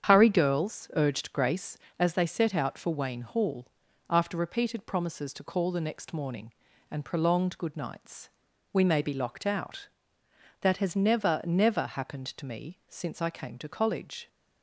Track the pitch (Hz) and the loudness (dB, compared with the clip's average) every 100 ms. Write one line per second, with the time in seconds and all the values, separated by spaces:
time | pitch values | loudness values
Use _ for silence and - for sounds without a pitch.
0 | - 196 226 190 143 139 202 - - 160 | 8 8 10 6 4 2 -2 -6 -4 2
1 | 147 139 - - 127 180 - - - - | 2 0 -6 0 0 0 -6 -18 -20 0
2 | 180 185 175 - 226 175 135 - 180 147 | 0 2 -2 0 0 2 -2 -2 -4 -2
3 | 135 120 117 233 196 123 - _ _ _ | -4 -6 -4 -2 -2 -4 -14 _ _ _
4 | _ 170 170 170 170 - 240 214 - 180 | _ 2 2 -4 -2 0 -2 -4 -4 -4
5 | 170 - 143 - - 180 175 175 156 - | -2 -4 -8 -8 -6 -2 0 -2 -4 -6
6 | - 160 139 120 113 _ _ _ _ 147 | -8 -6 -4 -6 -12 _ _ _ _ -8
7 | - 170 170 180 180 - 165 151 123 - | -4 0 2 2 0 -2 -8 -6 -8 -10
8 | - - - _ _ _ _ 190 185 156 | -18 -20 -20 _ _ _ _ 2 4 4
9 | 143 135 123 - 202 202 - - - _ | 0 -2 -4 -2 -2 -2 -4 -12 -20 _
10 | _ _ _ _ - _ 190 185 190 196 | _ _ _ _ -20 _ 0 2 0 2
11 | 202 226 202 156 170 175 220 202 131 - | 2 4 2 2 2 4 4 2 -4 -6
12 | 131 139 127 - 135 113 127 - _ - | -6 -8 -10 -10 -10 -8 -10 -14 _ -8
13 | 170 - 165 - 127 123 - - 220 160 | -8 -2 -4 -4 -10 -10 -12 -2 -2 -2
14 | - - - _ _ _ | -8 -16 -16 _ _ _